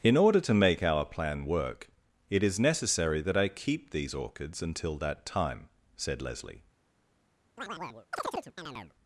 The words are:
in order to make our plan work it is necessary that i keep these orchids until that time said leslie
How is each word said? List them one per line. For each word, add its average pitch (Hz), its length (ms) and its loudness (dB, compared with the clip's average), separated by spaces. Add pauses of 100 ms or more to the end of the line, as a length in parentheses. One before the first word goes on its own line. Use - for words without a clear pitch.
in 117 140 8
order 208 240 6
to - 140 2
make 95 260 6
our 78 240 2
plan 73 400 -6
work 71 420 -4 (440)
it 98 100 2
is 98 180 2
necessary 92 640 0
that 90 160 0
i 98 100 2
keep - 440 -4
these 73 240 -4
orchids 71 480 -8
until 82 340 -4
that 73 300 -6
time 69 400 -4 (280)
said 65 280 -6
leslie 52 400 -12 (2500)